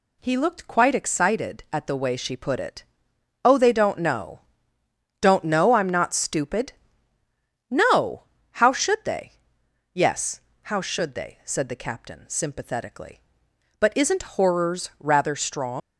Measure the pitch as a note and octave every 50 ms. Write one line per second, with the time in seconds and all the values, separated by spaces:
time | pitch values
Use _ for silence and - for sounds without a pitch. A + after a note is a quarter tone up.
0 | _ _ _ _ - B3 B3+ B3+ C#4+ F4 E4+ - - - - A#3 A#3+ C#4 C#4 -
1 | - - - - F3+ F#3+ A3+ G#3 B2 F#2 - - - _ - D3+ - - C#3 C3+
2 | C3+ B2+ B2+ B2+ - - C3 - - D3 C3 A#2+ F2 C2 _ - _ _ _ _
3 | _ _ _ _ _ _ _ _ - A#3+ C#4 C4 B3+ A#3+ A#3 A3+ G#3 G3+ - -
4 | E3+ D#3+ C3 A2 F2 D#2+ - - _ _ _ _ _ _ _ _ _ _ _ _
5 | _ _ _ _ - G3 F#3+ - - D#3+ D#3 D#3 E3+ A3+ B3 G#3+ F#3+ F#3 F3+ F3
6 | F3 - - - - - - D#3+ D3 - - G#3 C4 - _ _ _ _ _ _
7 | _ _ _ _ _ _ _ _ _ _ _ _ _ _ A#3 D4 G#4+ B4+ F#4 G3
8 | B2 F#2 B1 - _ _ _ _ _ _ _ - A#3 B3+ C4+ - - - G#4 A4
9 | _ - F#2+ - - - _ _ _ _ _ _ _ _ _ _ _ _ _ F3+
10 | E3+ A#2 - - - - - - _ _ _ _ _ - G#3+ G3 F3 - - -
11 | F3 D3 C3 F#2+ C#2+ - - _ _ - - D#3+ C#3 B2+ B2+ _ - C3+ A2+ -
12 | _ - E2 D2 A2+ _ - - E3+ D3 C#3 - C3 - B2+ A#2 A2 G2+ _ -
13 | D#2+ D2 - _ _ _ _ _ _ _ _ _ _ _ _ _ G#3+ G#3 - C4
14 | C#4+ - F#4+ F#4 - - - - F#3+ F#3 F3 F3 F3 E3+ F3+ F3+ - - _ _
15 | - D3 D3 C#3+ C#3+ D3+ C#3+ C#3 - - - D3+ C3 B2 B2 C#3 _ _ _